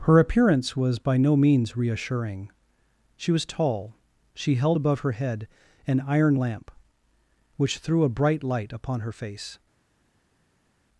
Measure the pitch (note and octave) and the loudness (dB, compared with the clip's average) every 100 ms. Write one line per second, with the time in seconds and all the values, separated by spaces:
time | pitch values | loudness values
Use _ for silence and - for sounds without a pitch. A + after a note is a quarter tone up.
0 | - D#3+ D#3+ A#3 A#3+ C#3 - C3+ B2+ A#2 | 6 6 6 4 4 2 0 -2 -2 0
1 | - C3 C#3 D3 C#3+ C3+ A2+ A#2+ A#2+ G#2+ | 0 2 4 4 4 4 0 -2 -4 -4
2 | - B2 A2+ F#2+ G2+ _ _ _ _ _ | -6 -6 -6 -10 -14 _ _ _ _ _
3 | _ _ - E3 - - D#3 G#2+ G#2+ - | _ _ -2 -2 -2 -2 -2 -2 -8 -18
4 | _ _ _ - - B2+ D3 E3+ D3 C#3+ | _ _ _ -6 -2 0 2 2 0 0
5 | C#3+ A2 C3+ A2 G#2+ _ _ _ - C3 | -2 -4 -6 -6 -10 _ _ _ -2 -2
6 | C3+ D3 D#3 C3+ B2 G#2 - - _ _ | 0 2 4 2 0 -6 -14 -20 _ _
7 | _ _ _ _ _ - C#3 - - E3 | _ _ _ _ _ -4 -4 -2 -2 0
8 | D3 A2+ D3 D#3 C3 B2 G#2 A#2 - B2+ | 0 2 0 0 -4 -4 -6 -10 -6 -6
9 | A2 - G#2+ G2+ - - _ _ _ _ | -6 -8 -12 -12 -16 -18 _ _ _ _
10 | _ _ _ _ _ _ _ _ _ | _ _ _ _ _ _ _ _ _